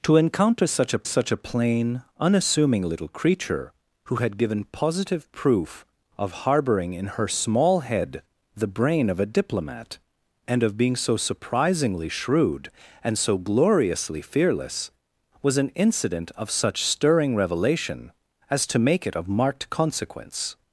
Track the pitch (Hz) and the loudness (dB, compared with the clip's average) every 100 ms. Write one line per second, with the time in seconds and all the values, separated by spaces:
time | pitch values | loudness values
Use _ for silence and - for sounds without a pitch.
0 | - 160 160 - 214 233 175 - 127 120 | 6 6 6 2 2 4 0 2 0 -2
1 | - 139 120 139 - 123 117 117 120 123 | 0 0 0 -4 -2 0 2 2 0 -4
2 | - _ 165 196 - - 151 107 90 80 | -10 _ 2 2 2 2 4 2 0 -4
3 | 80 - 160 185 - 76 64 _ _ _ | -8 0 0 0 -2 -4 -6 _ _ _
4 | - 117 120 98 113 107 104 - 151 175 | -6 -2 -2 0 -2 -2 -4 -2 -2 -2
5 | 196 170 _ - 147 110 78 - - _ | -4 -4 _ -2 2 2 0 -12 -20 _
6 | _ - 101 - 131 147 131 101 87 90 | _ -8 -6 -4 0 2 2 0 0 -6
7 | 98 - 104 - - 110 165 185 123 107 | -6 -4 -4 -2 0 2 2 2 0 -4
8 | 80 65 _ _ _ - 104 95 131 165 | -4 -8 _ _ _ -6 -4 0 0 2
9 | 113 90 101 151 196 98 73 120 117 - | 0 0 0 0 0 -4 -4 -10 -14 -18
10 | _ _ _ _ - 123 113 104 123 123 | _ _ _ _ -2 2 2 2 0 0
11 | - 110 - - - 120 160 175 131 92 | 0 -2 -2 -6 -4 0 2 2 0 -2
12 | 80 - - 151 117 69 - _ - - | -6 -6 0 2 2 0 -10 _ -20 -6
13 | 117 110 - 95 90 107 180 196 101 80 | -4 -2 0 0 0 2 4 4 2 -2
14 | - 78 - 139 175 92 65 - - _ | -6 -8 -4 0 0 0 -6 -10 -12 _
15 | _ _ _ _ 143 135 139 - 214 - | _ _ _ _ 0 0 -2 2 0 2
16 | 104 85 85 - 110 - 110 - - - | -2 -4 -6 -8 -6 -2 -2 0 -4 2
17 | 147 165 143 110 92 85 107 165 - 65 | 4 4 2 2 0 2 2 0 -4 -10
18 | 60 _ _ _ _ 139 - 123 120 185 | -12 _ _ _ _ -2 0 2 2 2
19 | 101 85 90 101 135 - - - 160 - | -2 -6 -2 0 0 -2 -8 -2 -2 -2
20 | - - - - - - _ | -8 -10 -14 -10 -10 -12 _